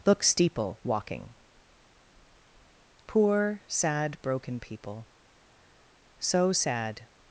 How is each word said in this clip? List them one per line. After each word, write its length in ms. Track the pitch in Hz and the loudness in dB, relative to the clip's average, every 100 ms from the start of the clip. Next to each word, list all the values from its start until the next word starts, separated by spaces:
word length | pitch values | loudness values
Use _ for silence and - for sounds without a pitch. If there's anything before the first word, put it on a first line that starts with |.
Look 180 | - 202 | 4 4
steeple 560 | - - 175 - 101 92 | 4 4 2 2 -4 -4
walking. 460 | - 107 - 64 50 - - - _ _ _ _ _ - - - _ - - - _ - - | -2 -2 -2 -12 -12 -20 -20 -20 _ _ _ _ _ -20 -20 -20 _ -20 -20 -20 _ -20 -2
Poor, 540 | 220 208 208 208 208 - | 2 4 2 0 -4 -6
sad, 500 | - 165 147 151 143 | -2 0 0 -2 -4
broken 380 | 131 131 - 123 | -4 -4 -4 -8
people. 460 | - 107 - 107 113 _ _ _ _ _ _ - _ _ _ - | -8 -12 -12 -12 -14 _ _ _ _ _ _ -20 _ _ _ -10
So 320 | - 180 185 | -2 2 2
sad.... 500 | 185 151 120 110 110 - _ - | 2 0 -2 -4 -8 -16 _ -20